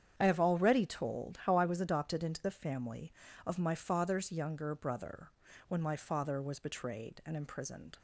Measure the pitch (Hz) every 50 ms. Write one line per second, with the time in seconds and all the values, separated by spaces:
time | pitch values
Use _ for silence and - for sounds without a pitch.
0 | _ _ _ - 196 196 180 170 170 175 175 170 180 220 262 262 196 - - -
1 | - 117 113 117 - - 175 - - - 185 175 180 170 175 175 185 170 170 147
2 | 147 - - 160 170 160 160 - - 196 - - - 160 135 131 123 117 113 123
3 | - 160 - - - - - - - - 175 180 175 160 165 - - - 185 170
4 | 175 185 190 190 190 - 175 160 147 156 160 147 156 151 151 147 - 139 123 -
5 | - - - - - - _ _ _ - - - - - 185 170 160 156 151 143
6 | - - 165 147 143 147 139 139 139 143 143 - - 147 - - - 123 107 110
7 | 113 - - - - 156 160 151 147 - - - 135 139 - - 156 160 - -